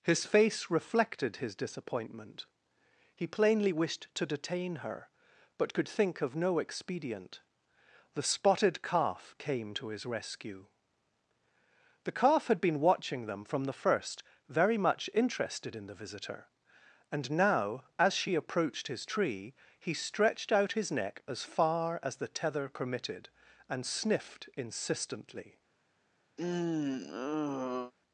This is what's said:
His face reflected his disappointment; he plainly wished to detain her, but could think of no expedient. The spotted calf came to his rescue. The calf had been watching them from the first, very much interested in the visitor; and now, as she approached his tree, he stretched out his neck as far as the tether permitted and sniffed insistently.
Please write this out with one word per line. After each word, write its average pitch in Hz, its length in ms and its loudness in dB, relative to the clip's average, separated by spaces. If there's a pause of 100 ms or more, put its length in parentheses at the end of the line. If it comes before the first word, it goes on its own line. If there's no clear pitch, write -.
His 165 220 2
face - 460 4
reflected 165 640 0
his 110 200 -6
disappointment; 113 920 -8 (640)
he 170 140 -6
plainly 214 440 4
wished 160 440 -2
to 175 100 -2
detain 175 520 -4
her, 113 320 -10 (500)
but - 160 0
could 170 120 0
think 190 340 2
of 131 140 -2
no 170 220 2
expedient. 123 840 -6 (760)
The 143 80 -2
spotted - 580 4
calf 139 560 0
came 113 380 -4
to 113 140 -6
his 107 160 -8
rescue. 104 600 -8 (1400)
The 165 80 -6
calf 277 360 6
had 185 120 4
been 160 220 2
watching 143 460 2
them 104 180 -6
from 135 200 0
the 135 80 -2
first, - 500 0 (260)
very 175 280 4
much 180 360 2
interested - 600 -2
in 104 100 -10
the 101 100 -10
visitor; 104 520 -10 (640)
and 143 180 -4
now, 139 540 2 (160)
as 190 160 6
she - 180 0
approached - 540 0
his 120 180 -8
tree, 117 480 -2 (240)
he - 160 -6
stretched - 580 0
out 202 200 4
his 214 200 -2
neck 104 360 -2
as 131 160 -6
far 165 580 0
as 131 140 -4
the - 120 -6
tether 143 420 -4
permitted 123 600 -6 (400)
and 127 160 -4
sniffed - 680 -4
insistently. - 1000 -8 (2500)